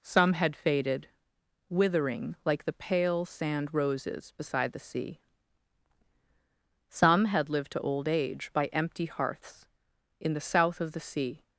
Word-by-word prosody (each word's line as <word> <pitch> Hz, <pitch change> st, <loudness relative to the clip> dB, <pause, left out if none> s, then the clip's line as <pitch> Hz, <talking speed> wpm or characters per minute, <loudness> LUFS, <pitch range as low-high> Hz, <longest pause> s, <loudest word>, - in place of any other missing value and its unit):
Some 185 Hz, 0 st, +5 dB
had 165 Hz, -4 st, +1 dB
faded, 140 Hz, -5 st, 0 dB, 0.6 s
withering 175 Hz, -10 st, +1 dB
like 155 Hz, -4 st, 0 dB
the -, -, -2 dB
pale 175 Hz, -2 st, 0 dB
sand 150 Hz, -3 st, -4 dB
roses 140 Hz, -2 st, -2 dB
beside -, -, -1 dB
the -, -, -10 dB
sea. -, -, -8 dB, 1.7 s
Some 170 Hz, +5 st, +6 dB
had 155 Hz, -8 st, +1 dB
lived 145 Hz, -1 st, -2 dB
to -, -, -2 dB
old 140 Hz, +2 st, -2 dB
age 155 Hz, -4 st, -1 dB
by 150 Hz, -1 st, +2 dB
empty 165 Hz, +2 st, -2 dB
hearths, -, -, -6 dB, 0.5 s
in 160 Hz, 0 st, -1 dB
the 150 Hz, -, -3 dB
south 170 Hz, +2 st, +3 dB
of 160 Hz, -2 st, -4 dB
the 165 Hz, -, -7 dB
sea. 135 Hz, -6 st, -5 dB
160 Hz, 140 wpm, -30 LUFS, 145-175 Hz, 1.7 s, Some